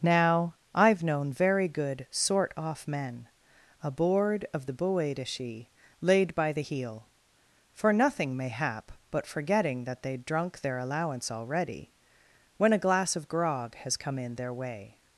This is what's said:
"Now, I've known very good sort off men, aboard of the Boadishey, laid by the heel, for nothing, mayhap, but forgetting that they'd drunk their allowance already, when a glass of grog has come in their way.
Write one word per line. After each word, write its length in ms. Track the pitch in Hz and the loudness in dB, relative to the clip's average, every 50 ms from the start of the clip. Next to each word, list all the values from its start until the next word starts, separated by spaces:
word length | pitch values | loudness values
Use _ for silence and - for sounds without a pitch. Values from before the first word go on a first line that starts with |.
"Now, 540 | 170 170 170 170 170 165 170 170 170 170 - _ _ _ - | 4 4 6 6 6 6 4 2 2 -2 -6 _ _ _ 2
I've 300 | 180 202 226 214 170 165 | 6 6 6 6 4 2
known 280 | 165 151 143 143 143 | 0 0 0 -2 -4
very 360 | 131 - 180 190 196 196 190 | 0 2 2 2 4 2 0
good 400 | 170 147 156 147 139 135 131 131 _ | 0 -2 -2 -4 -4 -4 -6 -10 _
sort 440 | - - - - 196 196 185 - - | -2 -2 0 2 2 2 0 0 -4
off 300 | - 156 160 151 - - | -6 -6 -6 -6 -8 -6
men, 400 | - 147 143 139 127 120 120 117 - _ _ _ _ _ - - _ _ _ - | -6 -6 -6 -6 -8 -10 -12 -16 -18 _ _ _ _ _ -20 -20 _ _ _ -8
aboard 640 | 147 131 156 165 180 190 196 202 208 214 208 - - - | -6 -2 0 2 2 4 2 2 2 0 -2 -4 -6 -6
of 120 | 151 131 | -6 -6
the 80 | 139 131 | -6 -4
Boadishey, 920 | - 175 190 190 180 156 147 139 135 127 - - - 127 120 113 110 117 _ _ _ - - _ _ | -2 -2 0 2 0 0 0 -2 -4 -6 -6 -6 -6 -8 -8 -8 -10 -14 _ _ _ -20 -20 _ _
laid 340 | 165 175 190 196 190 165 - | 4 6 6 6 6 2 2
by 200 | - 156 156 147 | 0 0 0 0
the 80 | 151 | -2
heel, 480 | 139 - 151 135 127 117 110 110 - _ _ _ _ _ _ _ _ _ _ _ _ _ _ | -4 -4 -4 -4 -4 -6 -8 -12 -16 _ _ _ _ _ _ _ _ _ _ _ _ _ _
for 180 | - - 214 | 2 4 6
nothing, 460 | 208 214 254 285 - - 165 135 127 | 6 6 4 4 4 0 -2 -2 -2
mayhap, 540 | 131 131 127 110 120 151 135 110 110 - - - - _ _ | -4 -4 -4 -4 -2 -2 -2 -2 -6 -10 -14 -20 -20 _ _
but 160 | - 151 - | -4 -4 -4
forgetting 580 | - - 160 147 147 202 214 196 151 127 123 120 | -4 -8 -6 0 2 2 2 2 0 -2 -4 -6
that 180 | 127 127 _ - | -6 -8 _ -6
they'd 220 | 135 131 127 123 | -6 -6 -6 -4
drunk 360 | - 156 160 170 180 - - | -2 -2 -2 -2 -2 -6 -4
their 160 | - 139 127 127 | -4 -4 -2 -2
allowance 520 | 127 131 143 156 175 160 135 123 - - | -4 -4 -2 -2 -2 -2 -4 -6 -6 -6
already, 600 | 117 113 113 120 147 175 175 - - - - _ _ _ _ _ _ _ _ _ _ _ _ _ _ | -6 -6 -6 -2 -2 -2 -2 -2 -6 -12 -14 _ _ _ _ _ _ _ _ _ _ _ _ _ _
when 140 | _ 202 220 | _ 4 4
a 80 | 220 190 | 4 4
glass 360 | - 185 185 185 190 165 - | 4 4 4 4 2 0 -2
of 120 | 170 147 | -4 -4
grog 480 | _ - 165 170 165 143 127 120 113 - | _ 0 0 2 2 0 -2 -4 -8 -10
has 200 | - - 131 - | -12 -6 -6 -6
come 220 | - - 147 135 131 | -4 -4 -4 -4 -4
in 160 | 123 120 120 | -4 -6 -6
their 180 | 120 123 123 123 | -6 -6 -6 -6
way. 460 | 123 131 127 117 104 98 110 110 _ _ _ _ | -6 -6 -8 -8 -10 -14 -16 -20 _ _ _ _